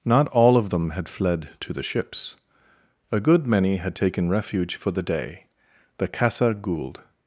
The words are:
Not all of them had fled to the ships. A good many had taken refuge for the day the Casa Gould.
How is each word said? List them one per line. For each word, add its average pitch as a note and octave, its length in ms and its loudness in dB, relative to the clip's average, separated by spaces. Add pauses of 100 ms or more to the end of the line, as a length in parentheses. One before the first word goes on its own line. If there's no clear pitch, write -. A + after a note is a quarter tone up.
Not C3 260 4
all B2 280 6
of G#2 140 2
them E2+ 200 0
had E2+ 180 -6
fled E2+ 420 -2 (100)
to - 140 -10
the C#2 80 -6
ships. - 540 -6 (760)
A A2 80 0
good D3+ 260 2
many G2 320 2
had F2+ 200 -6
taken F#2 340 0
refuge F2+ 460 -2
for - 160 -4
the F2+ 100 -2
day E2 440 -6 (520)
the F#2 100 -2
Casa A#2 460 0
Gould. F2 480 -6 (240)